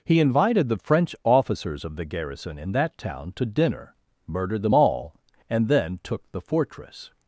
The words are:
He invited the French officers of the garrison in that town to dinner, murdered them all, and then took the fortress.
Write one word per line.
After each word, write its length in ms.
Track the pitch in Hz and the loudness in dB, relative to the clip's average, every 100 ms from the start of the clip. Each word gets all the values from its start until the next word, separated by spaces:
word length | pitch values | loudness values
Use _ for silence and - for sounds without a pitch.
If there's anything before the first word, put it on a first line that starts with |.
He 160 | - 165 | 4 4
invited 500 | 147 127 208 226 131 | 6 4 4 2 2
the 100 | 110 | -2
French 360 | - 156 175 - | 2 2 2 -2
officers 640 | 113 131 - 104 85 73 | 4 4 4 -4 -4 -6
of 100 | 82 | -8
the 100 | 78 | -8
garrison 520 | 80 87 76 69 - 76 | -6 -6 -6 -8 -10 -8
in 140 | 85 | -4
that 260 | 117 160 - | -2 -2 -4
town 360 | 101 65 82 | -8 -8 -10
to 120 | - | -6
dinner, 500 | 120 110 160 - - _ _ _ - | -4 0 0 -2 -12 _ _ _ -8
murdered 360 | 85 92 107 | -4 -2 -2
them 120 | 107 | 2
all, 420 | 135 131 62 - _ _ _ _ | 4 4 0 -10 _ _ _ _
and 180 | 117 113 | -2 2
then 320 | 143 85 92 | 2 0 -8
took 280 | - - _ | -6 -8 _
the 100 | 95 | -12
fortress. 720 | - 165 147 - - - - _ | -4 -2 -2 -8 -20 -20 -20 _